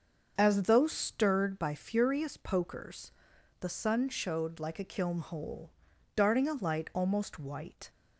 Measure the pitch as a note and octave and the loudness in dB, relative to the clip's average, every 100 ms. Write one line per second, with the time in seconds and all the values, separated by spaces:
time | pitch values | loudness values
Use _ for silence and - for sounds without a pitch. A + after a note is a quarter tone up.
0 | _ _ _ - G#3 G3+ F#3+ A3+ D#4 - | _ _ _ 4 4 6 6 6 6 -2
1 | - - G#3 F#3+ G3 G3 D3+ D3 - A3 | -8 0 2 4 0 -2 -4 -4 -2 2
2 | B3 C#4 D#4 - - F#3 F3 - - - | 2 2 -4 -8 -2 -2 -2 -8 -12 -16
3 | - - _ - _ _ F3+ - A3 A3+ | -18 -20 _ -20 _ _ -8 -4 0 0
4 | C4 - - E3 D#3+ E3 D#3 E3 F#3+ - | 0 -4 -4 -2 -4 -4 -8 -6 -6 -2
5 | F3 F3 - D#3+ - - - _ _ _ | -2 -2 -4 -8 -8 -10 -14 _ _ _
6 | _ - G3+ A#3+ C#4+ C#4+ F3+ D#3 D#3+ F#3 | _ 2 4 4 0 -2 -2 -2 -4 -2
7 | F#3 G#3 G3+ - C#3 C#3 - _ - _ | 0 0 -4 -8 -8 -8 -10 _ -20 _
8 | _ | _